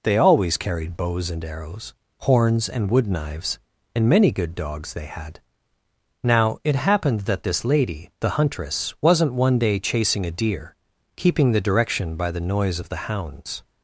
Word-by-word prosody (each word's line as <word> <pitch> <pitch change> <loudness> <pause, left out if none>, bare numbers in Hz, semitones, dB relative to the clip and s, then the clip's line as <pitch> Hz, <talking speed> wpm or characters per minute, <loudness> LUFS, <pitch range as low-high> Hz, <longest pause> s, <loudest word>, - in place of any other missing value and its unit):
They 105 -1 +2
always 90 -6 +5
carried 85 0 -5
bows 85 0 -3
and 80 -1 -6
arrows, 80 +6 -10 0.3
horns 115 -3 +3
and 110 -6 -3
wood 125 +1 +3
knives, 80 -4 -4 0.3
and 115 -1 +2
many 200 +3 +6
good 85 -3 -4
dogs 75 -1 -7
they 80 - -8
had. 80 +1 -12 0.8
Now 115 -2 +3
it 150 -2 +1
happened 145 - +2
that 100 -2 -3
this 90 -4 -1
lady, 120 - 0
the - - 0
huntress, 100 - -1
wasn't 165 -3 +4
one 125 0 +2
day 105 -4 +1
chasing 105 -1 +1
a 85 - -4
deer, 90 -3 -4 0.4
keeping 155 -8 +3
the 110 -2 +2
direction 100 -5 0
by 85 +1 -3
the 85 0 -5
noise 95 0 -1
of 90 - -9
the - - -6
hounds. 95 -9 -7
100 Hz, 170 wpm, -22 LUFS, 85-120 Hz, 0.8 s, many